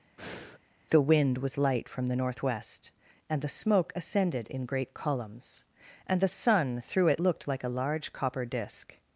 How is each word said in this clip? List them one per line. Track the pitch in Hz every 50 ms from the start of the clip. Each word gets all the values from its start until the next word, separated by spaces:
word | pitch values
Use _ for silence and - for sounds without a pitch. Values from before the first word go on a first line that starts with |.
| _ _ _ - - - - - - - - - _ _ _ _ _ _
The | - 156
wind | 135 139 160 151 143 135 127
was | 127 131 135 -
light | 139 143 139 131 123 -
from | - - - 127
the | 127 123
northwest, | 127 131 127 123 - - 131 117 107 - - - - - - _ _ _ _ _ _ _ _
and | 156 143 143
the |
smoke | 147 - - - 214 214 190 165 - -
ascended | - - - - 202 190 180 143 123 110
in | - - 131 127
great | - 139 131 131 - _
columns, | - - 151 143 127 113 104 107 117 - - - - _ _ _ _ - - - - _
and | - 185 180
the | 190
sun | 180 - - - 240 220 180 147 127 120 123
through | - - - 190 180 165
it | 143 -
looked | 175 185 165 - - 143
like | 135 135 -
a | 123
large | 123 127 131 143 151 156 - -
copper | - - 143 127 - 135 123
disk. | 120 127 120 104 - - - - - - _ _ _ _